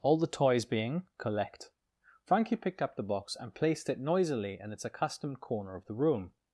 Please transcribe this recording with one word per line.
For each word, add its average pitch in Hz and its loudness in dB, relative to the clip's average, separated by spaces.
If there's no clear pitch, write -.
All 147 6
the 160 2
toys 127 4
being 123 -2
collect, - -4
Frankie 220 4
picked - -4
up - -2
the 107 -4
box 98 -2
and 117 -12
placed 156 0
it 123 -2
noisily 135 0
in 107 -8
its 104 -10
accustomed 143 -4
corner 98 -6
of 92 -12
the 107 -10
room. 107 2